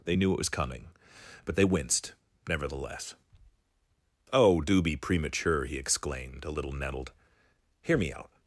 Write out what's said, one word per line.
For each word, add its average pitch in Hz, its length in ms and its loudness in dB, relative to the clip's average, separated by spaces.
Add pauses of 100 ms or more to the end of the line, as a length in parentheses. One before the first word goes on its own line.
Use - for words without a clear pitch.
They 85 120 2
knew 95 180 4
it - 60 2
was - 120 -2
coming, 64 400 -6 (560)
but 78 100 -4
they 95 80 6
winced, 92 500 0 (340)
nevertheless. 69 680 -6 (1160)
"Oh, 101 300 8
do 95 200 4
be 78 140 0
premature!" 78 680 -2
he 71 120 -8
exclaimed, 67 680 -6
a 82 60 -8
little 73 220 -6
nettled. 67 400 -8 (720)
"Hear 165 160 2
me 78 140 -2
out. - 220 -14 (140)